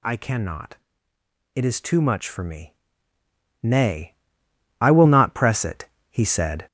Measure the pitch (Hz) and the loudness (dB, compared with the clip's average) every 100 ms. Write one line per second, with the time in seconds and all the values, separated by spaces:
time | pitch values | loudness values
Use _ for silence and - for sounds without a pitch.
0 | 113 117 - 127 98 76 - - _ _ | -6 -8 -6 -4 -4 -8 -14 -20 _ _
1 | _ _ _ _ _ - 123 113 - 175 | _ _ _ _ _ -4 -4 -4 -2 0
2 | 143 101 - - 87 78 80 _ _ _ | 0 -2 -6 -10 -10 -10 -18 _ _ _
3 | _ _ _ _ _ _ 113 127 120 80 | _ _ _ _ _ _ -2 0 0 -2
4 | - _ _ _ _ _ _ _ 123 160 | -12 _ _ _ _ _ _ _ 4 6
5 | 156 139 127 - 120 107 80 - - _ | 6 6 4 2 0 0 -6 -10 -18 _
6 | _ - 107 - 80 76 - | _ -4 -2 -2 -4 -6 -12